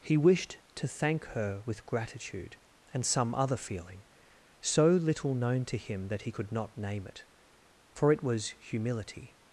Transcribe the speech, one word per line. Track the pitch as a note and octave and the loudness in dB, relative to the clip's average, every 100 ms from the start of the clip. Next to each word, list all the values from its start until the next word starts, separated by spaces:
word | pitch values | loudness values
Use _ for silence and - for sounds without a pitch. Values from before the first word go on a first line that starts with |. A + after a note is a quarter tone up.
He | - D#3 | 4 6
wished | D#3+ F3+ - - _ | 8 6 2 -12 _
to | - C#3 | -8 -8
thank | - D3+ D#3+ | -2 0 0
her | - A#2+ G#2 G2 | -2 -4 -2 -4
with | A2 G#2+ | -6 -8
gratitude | - A#2 A2+ A2 - F#2+ - - _ _ - | -4 -4 -4 -10 -10 -10 -12 -16 _ _ -8
and | C3 | -4
some | A#2+ C3+ A#2 | 0 0 0
other | A#2 C3+ | 0 0
feeling, | C3 - F#2 F2+ F#2+ - - - - _ _ | -2 -4 -8 -10 -18 -20 -20 -20 -20 _ _
so | - - D#3+ | 0 4 6
little | F#3 D#3+ D3+ C#3+ | 6 4 0 0
known | B2+ A#2+ B2+ | 0 2 0
to | B2 A2+ | -2 -6
him | - G2 G2 | -4 -6 -4
that | G#2+ | -4
he | - | -4
could | - G#2 | -6 -4
not | A2+ G2+ - | -4 -6 -6
name | G2+ G#2 | -6 -6
it, | F#2 - - _ _ _ _ _ _ | -8 -14 -20 _ _ _ _ _ _
for | - D3 | 2 4
it | D3+ | 4
was | C#3 A2+ - | 2 0 -2
humility. | - - A#2 A2+ A#2 G2 - - _ _ | -10 -6 -2 0 -2 -6 -12 -16 _ _